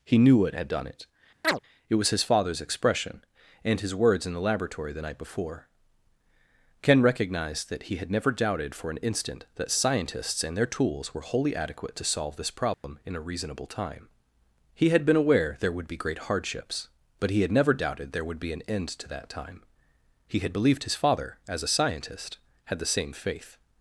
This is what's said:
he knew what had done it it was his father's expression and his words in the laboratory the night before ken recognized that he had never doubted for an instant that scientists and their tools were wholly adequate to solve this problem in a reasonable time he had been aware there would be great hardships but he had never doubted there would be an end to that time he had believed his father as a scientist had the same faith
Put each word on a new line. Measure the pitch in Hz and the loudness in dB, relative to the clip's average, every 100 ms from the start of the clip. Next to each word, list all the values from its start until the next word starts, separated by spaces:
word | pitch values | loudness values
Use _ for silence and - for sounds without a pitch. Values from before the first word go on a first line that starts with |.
he | - 117 | 6 8
knew | 127 123 | 10 8
what | 87 | 6
had | 82 87 | 0 -4
done | 76 - | -4 -6
it | - - _ _ _ 320 185 _ _ _ | -14 -20 _ _ _ -2 -2 _ _ _
it | 110 | 2
was | 101 | 2
his | 104 | 0
father's | - 113 90 80 | 4 4 4 -4
expression | - - 123 98 - - _ _ - _ | -6 0 2 2 -4 -12 _ _ -20 _
and | 110 101 | -2 0
his | 101 | -2
words | 95 117 92 92 | 4 4 4 0
in | |
the | 87 | -2
laboratory | 98 107 87 - 76 | 0 0 -4 -6 -8
the | 73 | -6
night | 78 73 | -8 -10
before | 80 - 82 82 _ _ _ _ _ _ _ _ _ _ _ _ | -8 -6 -6 -8 _ _ _ _ _ _ _ _ _ _ _ _
ken | - 135 | 6 8
recognized | 123 - 98 90 80 78 - | 6 4 -2 -2 -4 -6 -8
that | 80 | -10
he | - 82 | -6 -6
had | 82 | -2
never | 107 139 | 0 0
doubted | 117 110 87 73 | 0 0 0 -4
for | - 82 | -6 -8
an | 78 | -4
instant | 113 107 - 65 - | -4 -4 -6 -10 -14
that | - - | -8 -4
scientists | - 131 127 85 - - - | 0 2 0 -2 -6 -6 -6
and | 80 87 | -4 -2
their | 123 | -2
tools | - 117 71 - | 2 0 0 -8
were | 78 | -10
wholly | - 123 143 | -4 -2 0
adequate | - 78 - - | -2 -6 -6 -10
to | - | -6
solve | - - 76 - | -4 -2 -4 -6
this | 78 | -8
problem | - 120 98 69 - - | -2 -2 -2 -8 -12 -8
in | |
a | 87 | -8
reasonable | 80 87 76 69 - | -6 -6 -8 -10 -10
time | - 90 - - _ _ _ _ _ _ | -6 -8 -8 -18 _ _ _ _ _ _
he | - 160 | 0 4
had | 165 147 | 4 4
been | 156 | 4
aware | 151 127 78 - | 6 4 4 -2
there | 95 | -2
would | 87 82 | -2 -8
be | 82 | -6
great | 80 80 | -4 -6
hardships | - 98 - - - - - _ _ _ | -2 -2 -2 -8 -8 -10 -10 _ _ _
but | 101 | 0
he | 101 | 2
had | 90 | 4
never | 117 147 | 4 4
doubted | 127 78 - 71 | 2 0 -4 -6
there | 85 | -6
would | 80 80 | -6 -6
be | 85 | -6
an | 80 - | -6 -4
end | 107 82 | -4 -4
to | - - | -8 -10
that | 71 - | -10 -10
time | - 82 92 _ _ _ _ _ _ _ | -12 -12 -16 _ _ _ _ _ _ _
he | 104 | -2
had | 95 | -2
believed | 98 123 135 | 2 4 2
his | - - | -2 0
father | 147 123 67 - - | 2 2 -2 -12 -8
as | 87 | -6
a | - | -2
scientist | - 156 78 - - - - _ _ | 0 0 -2 -10 -12 -14 -16 _ _
had | - 82 | -8 -4
the | 82 | -2
same | - 73 | -2 -4
faith | 69 98 82 - - _ _ | -6 -6 -6 -12 -20 _ _